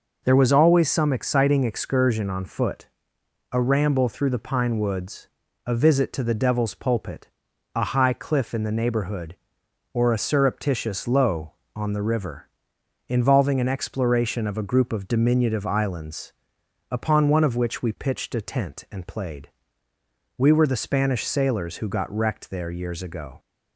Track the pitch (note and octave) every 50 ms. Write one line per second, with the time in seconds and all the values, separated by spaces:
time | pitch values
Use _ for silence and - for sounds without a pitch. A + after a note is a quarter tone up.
0 | _ _ _ _ _ B2+ C3 C3+ C3+ A#2+ C#3 C#3 D#3 E3+ F3 F3 D#3+ - - -
1 | D3+ D3+ C3+ A#2 - - - C#3+ C#3 C#3 C#3+ C#3 C3 A#2 - - - - C3 C3
2 | B2+ B2+ A2+ A2 G2+ G2 F#2+ F#2 F#2 E2+ - - B2+ G2 - - - _ _ _
3 | _ _ _ _ _ _ _ _ _ _ - B2+ B2 B2+ C#3 C#3+ D3 D3+ C#3+ C3
4 | B2+ A#2+ - - C#3+ C#3 B2+ A#2 - - C#3 B2+ A#2+ A#2+ A#2 G#2+ G#2+ G2+ F#2+ F#2
5 | F2+ F#2 - - - _ _ _ _ _ _ _ _ B2 B2 A#2 C3+ D#3+ D3 C3+
6 | B2+ - - - A#2+ A#2 A2+ G#2 B2+ B2+ B2 B2 A#2 G#2+ - _ - C3 B2 A2
7 | - G#2 E2 - - _ _ _ _ _ _ _ _ _ _ A#2 A2+ - - C3+
8 | C3 B2+ B2+ _ - - D#3 C#3+ B2 - - A2 G#2+ G#2+ G#2+ A2+ A2+ A#2+ A2+ A2
9 | F#2+ F2 G#2+ F#2 E2+ E2 E2+ _ _ _ _ _ _ _ _ _ _ _ _ B2
10 | A#2+ A#2+ A2+ G#2+ - - D3+ C#3+ C#3 C3 - _ - D3 C3 - - A2+ F#2+ -
11 | - A#2+ B2 C#3 C3+ A2 F2 D#2+ E2 D#2 _ _ _ _ _ G#2+ G#2+ G#2 G2+ G#2
12 | G2+ A2 A#2 A2 G2 E2+ C#2 C#2 - _ _ _ _ _ _ _ _ _ _ _
13 | _ _ C3 B2 A#2+ C3+ C#3 C#3 C3+ C#3+ C#3 C3 B2 B2+ C3+ - - - - C3+
14 | B2+ A#2+ B2 A#2+ A#2+ A#2 - A#2+ G#2+ G#2+ G2 A2 G#2 G2 B2+ C3 B2 - A#2 G2+
15 | F#2+ - A#2+ A2+ A#2 A#2+ B2 B2 B2 A2+ A2 G#2 G2 F#2+ G2 G#2+ A2 G2 F2+ E2+
16 | D#2 D#2 D#2 - - - _ _ _ _ _ _ _ _ _ _ _ _ B2+ B2
17 | - - D#3 D3+ D3+ D3 D3 D#3 D#3 C3+ A#2 B2 A#2+ A#2 - - - A2+ - _
18 | - C3+ B2+ - - - - A#2 - - - C3 G2+ D#2+ C#2+ - - _ G#2+ G2
19 | F2+ - - A2 G2 E2+ D2+ C#2 C#2 - _ _ _ _ _ _ _ _ _ _
20 | _ _ _ _ _ _ _ - B2+ D3 D#3 D#3 D#3+ C3+ B2+ - - - - C3+
21 | C3+ C3+ C3 A2+ - - - C#3+ C3+ C3+ A#2+ G2+ F2 E2+ - - A2+ G2+ G2+ G#2
22 | F2 - G2 G#2+ A2 A2 G#2+ _ - - F#2+ F2+ F2 E2+ F2 F2 F2+ F2 F2 E2
23 | F2+ E2+ E2 E2 D2 C2+ C2 - _ _ _ _ _ _ _